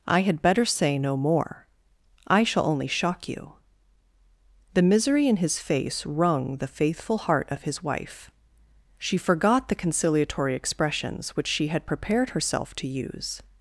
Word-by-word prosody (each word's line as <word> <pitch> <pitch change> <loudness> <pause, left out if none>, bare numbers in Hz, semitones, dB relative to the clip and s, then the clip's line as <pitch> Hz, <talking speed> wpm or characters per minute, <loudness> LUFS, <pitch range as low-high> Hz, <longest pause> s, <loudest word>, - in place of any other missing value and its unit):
"I 175 +1 +5
had 190 -5 0
better 190 +7 +5
say 150 -10 +2
no 135 0 -1
more, 150 +3 -1 0.6
I 195 +4 +6
shall 230 - +1
only 155 -4 0
shock 175 +6 -2
you." - - -10 1.2
The 185 - +4
misery 225 +10 +5
in 230 -4 +4
his 170 -5 0
face 140 -5 -2
wrung 150 -4 0
the 135 0 -8
faithful 165 +8 -1
heart 165 -9 0
of 140 - -6
his 145 -3 -5
wife. - - -7 0.7
She - - -1
forgot 205 +9 +3
the 210 - +1
conciliatory 155 -6 0
expressions 150 +3 -3
which 150 - -2
she 155 -2 0
had 155 -1 -3
prepared 215 - -1
herself 160 -3 -2
to - - -6
use. 130 -2 -7
160 Hz, 155 wpm, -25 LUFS, 145-190 Hz, 1.2 s, I